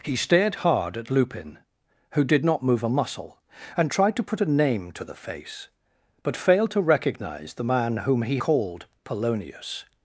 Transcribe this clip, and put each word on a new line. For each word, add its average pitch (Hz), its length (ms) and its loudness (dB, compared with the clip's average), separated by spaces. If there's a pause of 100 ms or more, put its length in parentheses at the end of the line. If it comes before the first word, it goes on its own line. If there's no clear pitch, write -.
He 139 120 -4
stared 185 400 2
hard 101 420 0
at 117 140 -8
Lupin, 107 480 0 (520)
who 147 120 0
did 135 200 4
not 160 200 2
move 123 200 2
a 117 60 0
muscle, 120 500 -4 (380)
and 160 140 2
tried 202 240 2
to 233 80 -2
put - 180 -4
a 202 40 2
name 139 480 0
to - 100 -12
the - 120 -12
face, - 520 -12 (560)
but 143 140 -4
failed 202 340 4
to 208 100 2
recognize 98 720 0
the 127 100 -8
man 120 340 0
whom 117 260 0
he 131 160 -2
called 110 480 -2 (180)
Polonius. 107 800 -6 (200)